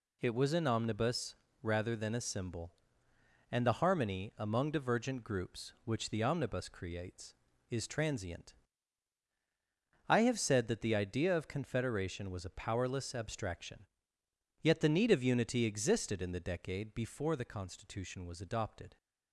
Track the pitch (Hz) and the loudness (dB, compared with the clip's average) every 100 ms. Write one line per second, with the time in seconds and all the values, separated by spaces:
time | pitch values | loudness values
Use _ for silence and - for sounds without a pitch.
0 | _ _ 127 113 139 170 151 113 117 107 | _ _ -2 2 2 2 2 2 2 2
1 | 117 123 - - _ _ 110 110 107 113 | 0 0 -6 -12 _ _ 0 2 2 -2
2 | 107 120 - 104 92 87 85 _ _ _ | -2 -2 -4 -6 -6 -8 -10 _ _ _
3 | _ _ _ _ _ 123 120 110 170 185 | _ _ _ _ _ 2 2 4 4 4
4 | 107 92 101 - 107 113 151 151 127 120 | 2 -2 -6 -6 0 2 2 0 0 0
5 | 135 131 110 98 87 - - _ - 113 | 0 -6 -2 -4 -4 -10 -16 _ -4 -4
6 | - 107 113 170 117 92 - - 90 85 | -2 0 0 2 0 -4 -6 -10 -8 -8
7 | 92 - - _ _ _ _ 120 - - | -10 -14 -20 _ _ _ _ -4 -4 -2
8 | 156 131 92 82 - - _ _ _ _ | -2 -2 -6 -10 -14 -20 _ _ _ _
9 | _ _ _ _ _ _ _ _ _ _ | _ _ _ _ _ _ _ _ _ _
10 | - 170 240 226 - 131 113 117 113 107 | 4 6 6 4 4 4 4 0 2 2
11 | 101 123 175 170 - 127 120 131 127 107 | 2 0 2 0 -2 -8 -2 -2 0 0
12 | 95 - 98 90 82 - - 117 127 135 | -2 -4 -6 -6 -8 -8 -2 0 0 -2
13 | - 123 110 - 98 87 - - - _ | -4 -6 -8 -4 -4 -4 -10 -16 -20 _
14 | _ _ _ _ _ _ 151 160 156 156 | _ _ _ _ _ _ 2 4 4 6
15 | 233 165 127 123 113 123 113 104 107 226 | 6 6 6 4 2 2 2 0 2 2
16 | - 92 90 90 87 87 - 92 107 120 | 0 -4 -2 -4 -4 -6 -4 -6 -4 -4
17 | 113 - 147 151 123 110 92 - - 101 | -6 -2 -2 -2 -4 -6 -8 -12 -12 -10
18 | 90 95 87 85 92 113 107 - - - | -8 -8 -10 -10 -4 -2 -2 -6 -18 -18
19 | _ _ _ | _ _ _